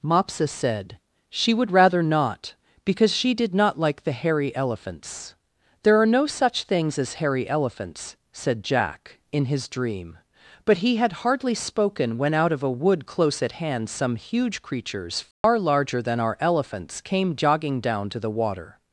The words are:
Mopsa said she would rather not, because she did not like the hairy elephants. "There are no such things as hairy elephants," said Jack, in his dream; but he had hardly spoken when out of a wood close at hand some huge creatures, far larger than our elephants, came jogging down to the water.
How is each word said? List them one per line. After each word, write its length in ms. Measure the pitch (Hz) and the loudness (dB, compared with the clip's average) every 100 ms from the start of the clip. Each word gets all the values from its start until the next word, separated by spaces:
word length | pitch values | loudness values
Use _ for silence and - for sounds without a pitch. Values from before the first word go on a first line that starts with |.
Mopsa 460 | 147 170 196 - 151 | 4 2 2 -2 -4
said 480 | - 131 107 98 - _ _ _ | 0 -2 -2 -8 -18 _ _ _
she 240 | - - | -2 0
would 180 | 226 247 | 2 4
rather 300 | 185 185 175 | 8 8 6
not, 540 | 160 156 127 101 - _ _ _ | 2 2 0 -4 -16 _ _ _
because 280 | - 185 220 | -4 2 2
she 200 | - 254 | 4 0
did 180 | 240 233 | 0 0
not 260 | 185 208 156 | 2 2 2
like 240 | 160 147 | -2 0
the 80 | - | -6
hairy 440 | 127 165 156 139 | -2 0 0 0
elephants. 800 | 131 131 110 - 80 - - - _ _ _ _ _ | -2 -4 -4 -8 -12 -14 -14 -16 _ _ _ _ _
"There 180 | 214 214 | 4 6
are 60 | 220 | 6
no 180 | 247 | 4
such 380 | 294 - 247 - | 0 0 0 0
things 340 | - 180 156 147 | -2 0 0 -2
as 180 | 127 | -6
hairy 320 | - 151 131 117 | -2 -2 -2 -2
elephants," 680 | 151 131 - 95 76 - - _ | -2 -2 -4 -12 -10 -16 -18 _
said 300 | - - 113 | -6 -2 -2
Jack, 560 | - 123 92 - - - _ | 0 0 0 -6 -20 -20 _
in 140 | 147 | -4
his 220 | 131 143 - | -2 -2 -4
dream; 500 | 127 120 98 85 82 _ _ - - | -6 -4 -6 -10 -18 _ _ -20 -6
but 120 | - 190 | 2 2
he 180 | 226 | 2
had 260 | 226 233 170 | 2 0 0
hardly 320 | 240 262 262 | -2 -2 -2
spoken 640 | 220 - - 202 202 120 117 | -4 -4 -2 -2 0 -4 0
when 160 | 143 | 0
out 180 | 156 165 | 2 2
of 120 | 147 | 0
a 80 | 135 | -2
wood 360 | 123 175 185 | 0 0 0
close 380 | - - 156 131 | -2 0 2 2
at 80 | 120 | -4
hand 380 | - 160 123 110 | -4 -4 -4 -4
some 260 | - 127 | -2 -2
huge 460 | 117 - 233 247 - | -2 -4 -2 -2 -4
creatures, 580 | - 131 - 101 87 - | -8 -8 -6 -8 -6 -8
far 400 | - _ 214 233 | -10 _ 2 2
larger 420 | 175 143 139 123 | 2 2 2 -2
than 200 | 120 117 | 0 0
our 160 | 113 104 | 0 0
elephants, 640 | 160 165 131 98 87 - | 2 2 -2 -8 -10 -14
came 340 | - 190 190 | -4 -2 0
jogging 460 | 147 147 151 151 131 | 0 2 2 0 -2
down 280 | 117 107 101 | -2 -2 -4
to 120 | 117 | -4
the 100 | 110 | -4
water. 480 | 107 110 92 85 - _ | -2 -2 -4 -12 -20 _